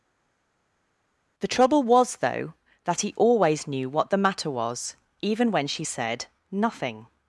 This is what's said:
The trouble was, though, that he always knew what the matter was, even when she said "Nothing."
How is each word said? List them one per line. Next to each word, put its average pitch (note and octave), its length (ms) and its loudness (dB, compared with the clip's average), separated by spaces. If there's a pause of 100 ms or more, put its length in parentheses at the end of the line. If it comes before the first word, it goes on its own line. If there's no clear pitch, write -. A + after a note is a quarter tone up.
(1400)
The G3 60 -4
trouble C4 360 4
was, A#3+ 340 4
though, B2 380 -4 (300)
that - 160 -2
he G#3 160 -4
always F#3+ 500 4
knew C3+ 220 -4
what D3 200 -2
the G3 80 2
matter F#3+ 320 0
was, A#2+ 480 -6 (240)
even A3 300 0
when D3 160 0
she D#3 180 -8
said A#2+ 440 -6 (240)
"Nothing." D3 560 -4 (220)